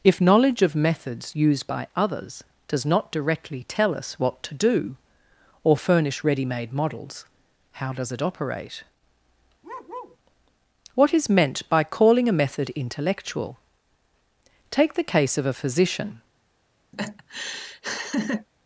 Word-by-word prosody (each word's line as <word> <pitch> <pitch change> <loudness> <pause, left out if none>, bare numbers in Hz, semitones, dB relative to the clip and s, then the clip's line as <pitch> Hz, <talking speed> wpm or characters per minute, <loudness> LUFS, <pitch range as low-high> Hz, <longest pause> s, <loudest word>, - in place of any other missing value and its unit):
If 190 -3 +6
knowledge 215 +6 +6
of 175 -5 +4
methods 155 -6 -2
used 150 -3 +2
by - - -5
others - - -3 0.2
does 150 -2 -2
not 160 +4 +1
directly 155 -3 -3
tell 215 -4 +1
us - - -9
what 130 0 -1
to - - -8
do, 215 - +1 0.7
or 155 -2 +6
furnish 155 -3 +1
ready 140 -3 +1
made 120 -1 -5
models, 150 +2 -5 0.5
how 130 0 -6
does 130 -1 -6
it 125 - -7
operate? 440 - -5 2.1
What 280 +4 +5
is 320 -7 +3
meant 175 -10 +4
by 160 -1 +5
calling 225 +9 +5
a 225 - +3
method 140 -4 0
intellectual? 145 +8 -5 1.1
Take 295 +2 +3
the 345 - 0
case 155 - +2
of 145 - -1
a 135 - 0
physician. 150 - -1
155 Hz, 120 wpm, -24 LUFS, 135-195 Hz, 2.1 s, If